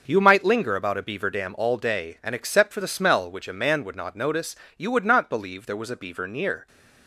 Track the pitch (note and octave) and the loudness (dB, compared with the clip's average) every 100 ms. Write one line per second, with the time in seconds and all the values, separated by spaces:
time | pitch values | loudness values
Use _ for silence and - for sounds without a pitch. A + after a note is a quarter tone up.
0 | - F3+ G3 G3 F#3+ A#3+ A#2+ G2 G2+ G2 | 2 6 8 8 6 2 2 0 0 -2
1 | G2 G2+ G2+ G2 F#2 - A#2 A#2+ A#2 G#2 | -4 -4 -2 -2 -4 -2 0 0 0 -2
2 | E2 D#2+ A2 A#2+ - G3 G#3 G#3+ F#3 - | -4 -10 -8 -8 2 4 4 0 -6 0
3 | F#3 A2+ F2+ F#2 G2+ F#2 C3 D3+ G2 F#2 | 4 4 2 -10 -10 -4 0 0 -4 -8
4 | F2+ G2 C#3 D#3 D#3+ - - _ F#3+ B3 | -10 -4 -4 -4 -6 -14 -20 _ -6 -4
5 | G3 B3 - A#2 G2 F#2 A2+ G#2 A2 A#2+ | 2 2 2 -6 -6 -10 -8 -8 -6 -8
6 | F#2 E2+ F2+ B2 G3 E2+ - _ _ _ | -8 -8 -8 -4 -4 -6 -10 _ _ _